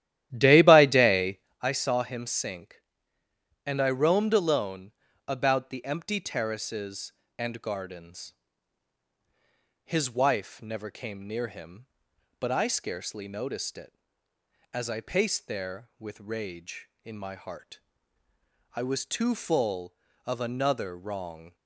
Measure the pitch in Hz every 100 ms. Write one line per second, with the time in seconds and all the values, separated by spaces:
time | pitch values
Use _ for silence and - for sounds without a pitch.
0 | _ _ _ 120 135 151 165 156 143 131
1 | 117 95 92 98 _ _ 127 139 - 123
2 | 120 123 120 - 110 90 98 - _ _
3 | _ _ _ _ _ _ - 139 135 131
4 | 156 190 214 208 165 143 101 95 98 _
5 | _ _ - 135 135 135 131 127 135 160
6 | - 208 - 135 110 110 - 110 101 98
7 | - _ _ - 120 113 113 101 92 90
8 | 85 87 - _ _ _ _ _ _ _
9 | _ _ _ _ _ _ _ _ - 165
10 | 127 113 139 113 - - 110 110 104 -
11 | 113 101 98 113 120 92 82 95 131 _
12 | _ _ _ _ 120 131 233 - - 90
13 | - 107 101 101 135 104 - - - _
14 | _ _ _ _ _ _ _ 127 120 110
15 | - 185 220 - - 104 92 92 120 _
16 | 107 - 104 110 101 85 85 - - _
17 | 113 107 95 95 - 82 _ - _ _
18 | _ _ _ _ _ _ _ - 127 135
19 | - - 233 226 - 156 110 92 90 _
20 | _ _ - 120 120 123 139 123 98 90
21 | 98 98 87 80 85 _